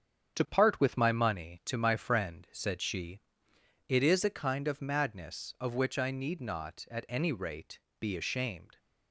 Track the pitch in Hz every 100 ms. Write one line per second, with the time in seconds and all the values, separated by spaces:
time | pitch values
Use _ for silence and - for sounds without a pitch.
0 | _ _ _ - 151 - 214 - 135 -
1 | 117 113 113 98 82 87 - 120 113 110
2 | - 117 92 85 - - 104 90 - 98
3 | 87 95 _ _ _ _ _ _ _ 127
4 | 143 185 202 - 139 135 143 143 139 143
5 | 143 98 82 - - - 127 123 131 -
6 | 131 135 135 175 120 82 78 - - 117
7 | - 123 170 101 90 78 - - _ _
8 | 107 90 - 131 127 87 90 - _ _
9 | _